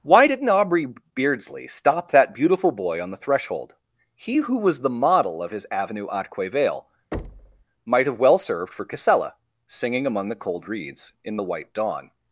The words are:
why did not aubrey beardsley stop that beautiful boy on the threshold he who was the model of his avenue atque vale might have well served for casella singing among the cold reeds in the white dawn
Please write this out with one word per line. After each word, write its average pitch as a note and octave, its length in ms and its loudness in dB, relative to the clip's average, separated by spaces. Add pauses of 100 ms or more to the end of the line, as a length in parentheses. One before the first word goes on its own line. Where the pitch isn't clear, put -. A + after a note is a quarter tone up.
why G#3+ 240 8
did C#4 160 0
not G#3 260 2
aubrey D#3+ 260 0 (200)
beardsley C3+ 540 -4
stop D#3+ 420 0
that C3 240 6
beautiful E3 380 2
boy F2 300 -4
on F2+ 80 -6
the F#2+ 80 -10
threshold F2+ 560 -4 (420)
he B3 220 -4
who C4 220 0
was E3+ 240 0
the B2+ 120 0
model A#2+ 480 2
of F2 80 -8
his G#2 220 -8
avenue G2+ 340 -4
atque F#2+ 460 -6
vale G#2+ 340 0 (1000)
might B2 200 2
have B2 140 -4
well C#3 180 6
served F2+ 360 -6
for G#2 100 -10
casella A2 520 0 (300)
singing B2+ 400 -4
among G#2 220 -2
the A2 80 -6
cold F2 320 -8
reeds D#2+ 460 -10 (100)
in G#2+ 140 -8
the G#2 80 -4
white E2+ 300 -8
dawn E2 360 -4 (220)